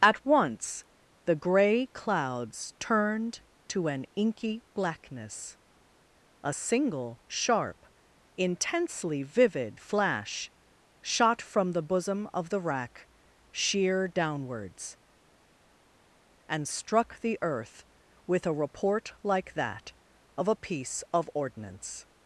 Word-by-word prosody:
At 215 +4 +8
once 270 - +3 0.4
the 170 - +5
gray 200 - +5
clouds 130 - -2
turned 220 +1 +1 0.3
to 185 -5 -1
an 135 -3 -3
inky 220 +2 -1
blackness. 140 - -6 0.8
A 145 0 -2
single, 140 - 0
sharp, - - +1 0.5
intensely 180 - 0
vivid 145 - +3
flash, 205 -2 0 0.5
shot 235 -1 +4
from 190 -5 +1
the 170 -1 0
bosom 195 +5 -1
of 175 -2 -4
the 200 -1 +1
rack, 135 -8 -4 0.4
sheer 190 -1 +3
downwards, 140 - -4 1.5
and 155 -1 -2
struck 225 - +1
the 225 -2 -1
earth - - -4 0.4
with 180 +1 +2
a 170 - +2
report 195 +9 -1
like 195 -2 +1
that - - -4 0.4
of 185 - +1
a 220 - +4
piece 140 -9 -5
of 170 -2 +2
ordnance. 110 -9 -7
185 Hz, 105 wpm, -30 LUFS, 145-215 Hz, 1.5 s, At